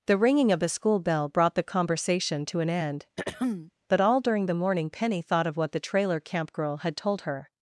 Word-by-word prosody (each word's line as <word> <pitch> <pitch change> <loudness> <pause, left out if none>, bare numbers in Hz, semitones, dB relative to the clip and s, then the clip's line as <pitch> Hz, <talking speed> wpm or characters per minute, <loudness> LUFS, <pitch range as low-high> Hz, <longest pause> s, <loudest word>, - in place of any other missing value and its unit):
The 200 - +5
ringing 250 +2 +5
of 180 - +3
the 175 - 0
school 210 +5 +1
bell 160 -4 0
brought 170 +2 +3
the 180 - +1
conversation 175 -2 0
to 170 - -3
an 165 0 0
end, 150 -4 -3 0.8
but 185 0 +4
all 235 +7 +5
during 220 -6 +1
the 180 - 0
morning 175 -2 0
Penny 220 +2 -2
thought 165 0 +1
of 165 -1 -4
what 160 -1 -2
the 160 - -1
trailer 195 0 0
camp 160 0 -5
girl 150 -2 -3
had 165 -3 -4
told 200 -2 -2
her. 140 -5 -7
175 Hz, 220 wpm, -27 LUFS, 160-195 Hz, 0.8 s, The